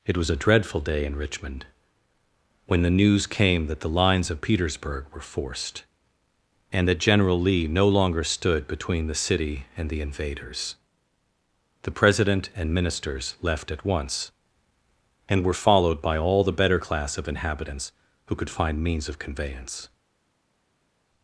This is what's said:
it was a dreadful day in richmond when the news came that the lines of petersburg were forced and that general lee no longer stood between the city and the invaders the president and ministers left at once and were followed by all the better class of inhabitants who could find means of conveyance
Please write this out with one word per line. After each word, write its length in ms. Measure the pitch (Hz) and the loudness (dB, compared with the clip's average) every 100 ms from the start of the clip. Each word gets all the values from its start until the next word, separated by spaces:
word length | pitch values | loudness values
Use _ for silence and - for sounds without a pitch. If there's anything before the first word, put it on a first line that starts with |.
it 140 | - 90 | -2 -2
was 140 | 82 | 0
a 40 | |
dreadful 460 | 78 - 110 - 85 | 0 4 4 4 -6
day 240 | 78 76 | -4 -2
in 100 | 73 | -4
richmond 520 | 71 73 - 71 65 - _ _ _ _ _ _ _ _ _ | -6 -8 -10 -10 -12 -14 _ _ _ _ _ _ _ _ _
when 160 | - 90 | 0 2
the 80 | 87 | 4
news 380 | 92 104 101 - | 6 6 6 2
came 400 | - 98 87 76 | 2 4 4 -2
that 140 | 78 | -4
the 140 | 82 | -2
lines 360 | 87 92 95 85 | 2 4 4 0
of 140 | 80 | -4
petersburg 640 | - 107 85 - 73 67 67 | -2 0 0 -4 -8 -8 -10
were 120 | - | -16
forced 640 | - - 65 65 - - _ _ _ _ _ _ _ _ _ | -10 -8 -8 -8 -12 -12 _ _ _ _ _ _ _ _ _
and 160 | 98 90 | 0 2
that 140 | 82 | 4
general 400 | 110 104 95 90 | 4 6 6 4
lee 260 | 92 92 78 | 2 2 2
no 220 | 85 101 | 4 4
longer 380 | 98 95 82 80 | 4 2 0 -4
stood 420 | - 95 78 71 | -2 0 0 -2
between 400 | - - 85 80 | -8 -4 -2 -2
the 80 | 76 | -4
city 500 | - 90 78 71 67 - | -2 -2 -2 -6 -10 -8
and 120 | 78 | -6
the 120 | 76 | -4
invaders 760 | 71 71 76 65 - - - - _ _ _ _ _ _ _ _ _ _ | -6 -6 -8 -8 -12 -10 -10 -12 _ _ _ _ _ _ _ _ _ _
the 80 | - | -8
president 580 | - 104 101 101 98 - | 4 4 6 2 0 -2
and 200 | - 82 | -6 -2
ministers 640 | 87 87 - - 67 - - | 0 0 -4 -8 -8 -10 -4
left 300 | 87 76 - | -4 -4 -6
at 140 | 78 98 | -6 -2
once 460 | 87 71 - - _ _ _ _ _ _ _ _ _ - | -2 -2 -8 -10 _ _ _ _ _ _ _ _ _ -2
and 160 | 98 90 | 0 2
were 80 | |
followed 480 | 87 110 98 87 76 | 2 4 6 4 0
by 160 | 82 78 | -2 0
all 260 | 85 98 | 2 2
the 80 | 98 | 2
better 280 | 85 95 90 | 2 2 2
class 420 | - 78 73 - | 0 -4 -4 -6
of 100 | 78 | -6
inhabitants 640 | 76 82 76 76 69 - _ _ _ - | -4 -4 -6 -8 -10 -12 _ _ _ -8
who 60 | |
could 160 | - - | -6 -6
find 320 | - 80 76 | -2 -2 0
means 260 | 82 82 76 | -2 -2 -6
of 100 | 73 | -10
conveyance 680 | - 71 73 64 64 - - _ _ _ _ _ _ _ _ _ _ _ _ _ | -10 -8 -8 -8 -12 -14 -16 _ _ _ _ _ _ _ _ _ _ _ _ _